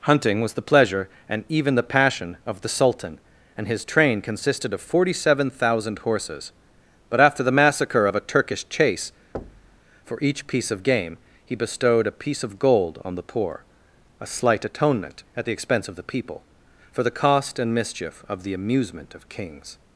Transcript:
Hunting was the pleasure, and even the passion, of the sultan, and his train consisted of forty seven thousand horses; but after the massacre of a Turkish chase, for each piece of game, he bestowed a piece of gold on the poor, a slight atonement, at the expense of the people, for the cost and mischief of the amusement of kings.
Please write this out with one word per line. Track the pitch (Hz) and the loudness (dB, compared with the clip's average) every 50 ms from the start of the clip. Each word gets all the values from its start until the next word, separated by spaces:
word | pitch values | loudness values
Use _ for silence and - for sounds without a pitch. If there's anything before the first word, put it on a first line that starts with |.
| - | 4
Hunting | - 147 143 - 117 101 107 | 4 2 4 4 0 0 0
was | 117 107 - | -2 -2 -4
the | - - | -8 -2
pleasure, | - 151 143 127 98 95 98 95 - _ - _ - | 4 6 6 6 6 2 -4 -6 -6 _ -20 _ -8
and | 107 110 104 | -8 -8 -4
even | _ 160 156 143 143 135 | _ -2 0 2 2 2
the | 120 120 | 2 0
passion, | - - 135 135 135 - - 90 87 87 - _ | 2 2 4 4 4 2 -2 -10 -10 -12 -10 _
of | 120 104 - | -10 -10 -6
the | - 113 | -6 -6
sultan, | - - 139 127 113 - - 85 78 - _ _ _ _ _ _ _ | 0 2 2 2 2 0 -10 -12 -12 -14 _ _ _ _ _ _ _
and | - 110 | -8 -4
his | 110 117 101 - | -4 -4 -4 -6
train | - - 160 156 139 113 101 | 0 2 4 4 4 2 -2
consisted | - - 107 104 - 143 131 - - 113 98 | -4 -6 -8 -2 -2 -2 -2 -2 -4 -6 -6
of | 92 | -6
forty | - - - 175 185 185 170 | -6 0 0 2 2 2 -2
seven | - - 156 147 135 143 131 | 0 2 2 2 2 2 -4
thousand | - - 123 117 117 113 104 110 104 - | -2 0 0 2 2 0 -2 -4 -8 -4
horses; | - 120 110 101 - - 80 69 - - _ _ _ _ _ _ _ _ _ _ _ _ | -2 -2 -2 -2 -4 -8 -12 -12 -14 -18 _ _ _ _ _ _ _ _ _ _ _ _
but | 120 120 | 4 6
after | 139 147 - - 127 | 6 6 4 2 0
the | 127 | 2
massacre | 131 143 147 147 139 - 143 - - 123 104 | 4 6 6 4 4 2 -4 2 2 4 4
of | 101 98 | 4 2
a | 104 | 0
Turkish | - - - 139 - - - - - _ | -6 0 0 0 0 0 -6 -8 -8 _
chase, | - - 156 123 92 - - - _ _ _ _ _ - - - - - _ _ _ _ _ _ _ _ _ | 0 2 2 2 2 -2 -8 -12 _ _ _ _ _ -14 -14 -14 -20 -20 _ _ _ _ _ _ _ _ _
for | - 117 - | -10 -6 -2
each | 147 139 143 - - | -2 -2 -2 -4 -6
piece | - - 127 107 - | -4 -2 -2 -2 -2
of | 110 95 92 | -6 -2 2
game, | 135 131 110 87 82 82 - _ _ _ _ _ | 2 2 2 0 -4 -10 -14 _ _ _ _ _
he | _ 127 | _ -6
bestowed | 104 117 - - - 131 120 117 113 107 | -6 -6 -6 -4 0 2 4 4 4 2
a | 104 - _ | 0 -4 _
piece | - 147 143 - - | -8 -6 -6 -6 -8
of | 107 101 95 | -10 -4 0
gold | - 135 123 104 90 82 78 - - | 4 4 6 4 4 0 -6 -10 -10
on | 92 90 | -8 -8
the | 90 - | -8 -10
poor, | - - 120 104 85 - - _ _ _ _ _ _ _ _ _ _ _ _ | -6 -4 -4 -4 -4 -6 -12 _ _ _ _ _ _ _ _ _ _ _ _
a | - | -14
slight | - - - - 120 110 101 - | -10 -6 0 2 2 2 2 -2
atonement, | 110 - - 151 147 135 107 85 69 - - - _ _ | -8 -2 0 2 2 2 0 -2 -8 -14 -20 -20 _ _
at | 120 117 | -8 -6
the | 117 | -6
expense | 107 - - - 131 110 95 - | -6 -6 -2 -2 -2 -2 -2 -6
of | 92 | -14
the | 85 - - | -14 -12 -8
people, | - 123 - - 78 - _ _ _ _ _ _ _ _ _ _ | -8 -8 -8 -8 -14 -16 _ _ _ _ _ _ _ _ _ _
for | _ - | _ -2
the | 120 117 | -2 -2
cost | - - - 143 143 139 131 - - - | 0 2 2 4 4 4 2 -2 -6 -4
and | 123 117 117 | -2 0 0
mischief | 117 110 - - - 90 78 - - - - | -2 -2 -4 -6 -8 -10 -10 -10 -14 -12 -10
of | 107 92 92 | -10 -8 -6
the | 98 95 | -6 -6
amusement | 92 98 107 123 135 120 - - 80 73 - - | -4 -2 0 0 0 0 -2 -8 -16 -16 -16 -18
of | 82 - _ | -20 -18 _
kings. | - - 101 82 76 71 - - - _ _ _ _ | -12 -12 -12 -12 -14 -16 -18 -20 -20 _ _ _ _